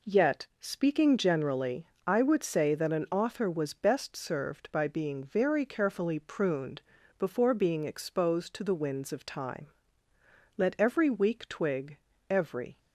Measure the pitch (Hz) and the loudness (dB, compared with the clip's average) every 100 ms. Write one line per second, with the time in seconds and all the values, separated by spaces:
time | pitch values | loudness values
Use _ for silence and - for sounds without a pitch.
0 | - 196 156 - - _ - - 277 285 | 4 4 4 2 -10 _ -14 0 0 4
1 | 302 254 185 165 147 131 131 127 - _ | 4 4 4 2 2 -2 -2 -6 -10 _
2 | - 208 262 311 - 185 151 151 160 160 | 0 2 4 2 0 2 2 2 0 0
3 | 147 190 233 - 208 165 151 - 202 269 | 0 -2 -2 -2 -4 -2 -4 0 0 0
4 | - - - 156 139 143 - 156 151 160 | -4 -14 -6 -4 -4 -8 -6 -2 -2 -2
5 | 151 139 135 202 277 302 269 - 202 - | -4 -6 -4 -2 0 0 -2 -2 -2 0
6 | 170 156 - - 190 147 135 - _ _ | -4 -4 -6 -2 0 0 -6 -12 _ _
7 | _ _ 190 - 240 220 180 160 147 - | _ _ -4 2 2 2 0 0 -4 -8
8 | - - 170 170 170 - 208 175 147 135 | -6 0 2 0 -4 -8 -4 -2 -2 -4
9 | 139 139 - - 131 - 151 _ _ _ | -6 -10 -10 -8 -8 -10 -16 _ _ _
10 | _ _ _ - _ - 185 - 220 330 | _ _ _ -20 _ -2 -2 2 2 4
11 | 311 208 202 233 - - 160 135 143 143 | 2 4 2 0 -10 -4 -2 -2 -8 -18
12 | _ _ _ 196 160 123 127 - _ | _ _ _ -2 -2 -6 -10 -14 _